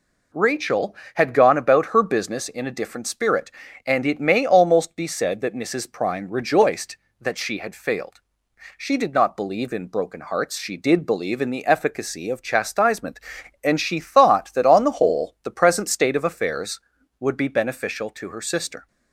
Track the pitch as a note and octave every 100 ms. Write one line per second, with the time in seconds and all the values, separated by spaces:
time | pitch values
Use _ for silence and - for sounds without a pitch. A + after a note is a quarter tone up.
0 | _ _ _ D3+ A3+ D4+ - G#2 G#3 -
1 | - - D3+ B2 B2+ C#3+ C3+ C#3 D#3+ A3
2 | G3+ A#2+ F#2 A#2+ - B2 C3 B2 G#2+ B2
3 | A2+ - A3+ A2 - - - - - C3
4 | C3+ D3 D3 G3+ C4+ F#3 F3 E3+ - -
5 | E3+ - F#2+ G#2 B2 A#2 A2 B2+ - -
6 | G#2 F#2 G2 A#2+ A#2 D#3+ G3+ E2 - -
7 | _ _ B2+ - - G2+ G#2 - - G2
8 | - _ _ _ _ _ - _ - C#4
9 | F#3+ C3+ A2 - G2+ G2+ B2+ A2 F2+ G#2+
10 | F2+ E2 D2+ F#2 C#3 - - F2 C3+ E3+
11 | C#3 G2 F2+ B2 C3 B2+ - D#3 D3+ -
12 | - E2 F#2 B2+ - A2+ A2 - A3+ G#3
13 | F2 - - - - _ D3 D#3 - E3
14 | - C4+ A#3 G2+ - C3 B2+ F3 C4+ -
15 | E2+ D2+ D#2 _ - - F3 F3 G3 -
16 | C3 C#3 E3 - F#2 C#2+ G2 - _ _
17 | _ _ C3 C3 C3+ A#2 A2+ B2 G#2+ -
18 | A2 - G2 G#2+ - E3+ - - _ _
19 | _